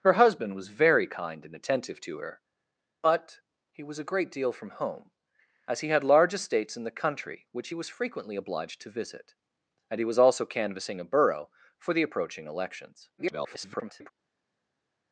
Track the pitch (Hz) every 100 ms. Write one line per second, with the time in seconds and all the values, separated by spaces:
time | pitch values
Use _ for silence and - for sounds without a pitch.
0 | 190 175 240 185 107 98 95 104 160 139
1 | 92 - 85 80 78 80 - 135 - 87
2 | - 76 82 - _ _ _ _ _ _
3 | 160 165 - - _ _ _ - 147 151
4 | 143 190 175 139 127 113 104 - 123 92
5 | - _ _ _ _ _ - 123 156 151
6 | 135 147 175 202 - 117 107 120 113 -
7 | 160 139 - - _ 123 120 165 160 -
8 | 240 147 104 98 92 82 82 - 113 113
9 | 98 - - _ _ _ _ _ _ 113
10 | 117 113 127 123 117 120 104 95 - 95
11 | 87 139 123 73 - _ _ _ - 165
12 | 156 104 82 - 76 80 92 - - _
13 | - _ 349 - - - - - 107 -
14 | - _ _ _ _ _ _ _ _ _
15 | _